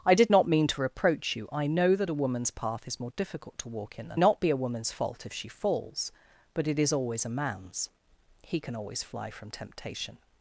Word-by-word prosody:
"I 185 - +9
did 230 -1 +7
not 195 -3 +9
mean 155 -2 +5
to 135 - 0
reproach 135 +5 +2
you; 110 -3 -8
I 145 0 -1
know 180 +5 +5
that 200 -3 -1
a 160 - -1
woman's 125 -4 0
path 115 +1 -5
is 125 0 -5
more 120 0 -7
difficult 180 -5 -6
to 120 - -6
walk 110 -1 -9
in 115 - -10
than 165 - -2
not 195 +5 +6
be 175 - +3
a 150 - +4
woman's 120 -4 -2
fault - - -5
if - - -10
she - - -6
falls, - - -2 0.4
but 160 -1 -1
it 150 -1 0
is 150 -1 +5
always 120 -5 0
a - - -5
man's. 115 -9 -3 0.5
He 170 - -2
can 125 -5 -8
always 105 -2 -4
fly - - -8
from - - -14
temptation." - - -8
140 Hz, 230 wpm, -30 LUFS, 115-165 Hz, 0.5 s, I